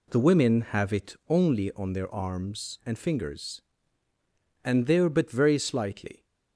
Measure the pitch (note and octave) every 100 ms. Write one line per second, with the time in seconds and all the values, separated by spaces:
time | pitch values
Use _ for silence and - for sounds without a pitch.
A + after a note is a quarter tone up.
0 | _ A#2+ C#3+ F#3 B2 A#2 A2+ G#2 G2+ G#2
1 | - - _ E3 F3+ A2+ G2 - F#2+ F#2+
2 | F#2 G#2+ F#2+ F2+ F#2+ G#2+ - - - A#2
3 | F3 D3 D2+ C#2+ - - _ _ _ _
4 | _ _ _ _ _ _ C3 B2+ A#2+ E3+
5 | F3 D3 - A#2 D3 D3 - B2+ G#2 -
6 | - - _ _ _